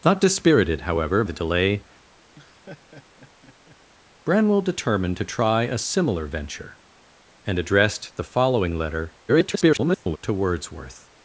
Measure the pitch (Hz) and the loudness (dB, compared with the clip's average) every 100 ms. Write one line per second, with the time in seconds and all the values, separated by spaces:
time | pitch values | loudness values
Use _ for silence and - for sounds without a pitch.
0 | 160 196 190 - 175 139 82 78 85 82 | 2 4 2 4 4 4 4 -2 -2 -2
1 | 78 98 101 76 82 87 95 104 - - | 0 0 0 -4 -2 2 2 0 -6 -20
2 | _ _ _ - - _ - 165 _ 147 | _ _ _ -20 -20 _ -20 -20 _ -20
3 | _ _ 170 _ - _ - - _ _ | _ _ -20 _ -20 _ -20 -20 _ _
4 | _ _ - 196 214 202 190 175 - 101 | _ _ 0 2 4 2 0 -4 -2 0
5 | 90 90 95 - 110 113 117 120 - 196 | 0 -4 -4 0 2 2 0 -4 -2 -2
6 | 165 87 76 78 73 - - - _ _ | 0 -2 -4 -8 -8 -12 -16 -20 _ _
7 | _ _ _ _ - 90 82 98 104 - | _ _ _ _ -4 -4 2 4 4 0
8 | - - 82 123 131 123 87 82 80 80 | -12 -10 -4 0 0 0 -2 -2 -4 -4
9 | 82 _ - 156 - - 165 147 147 185 | -8 _ 0 2 2 2 2 4 0 -2
10 | - 78 - 98 95 85 - 80 67 - | -2 -4 -4 -2 -2 -2 -6 -14 -16 -18
11 | - _ | -20 _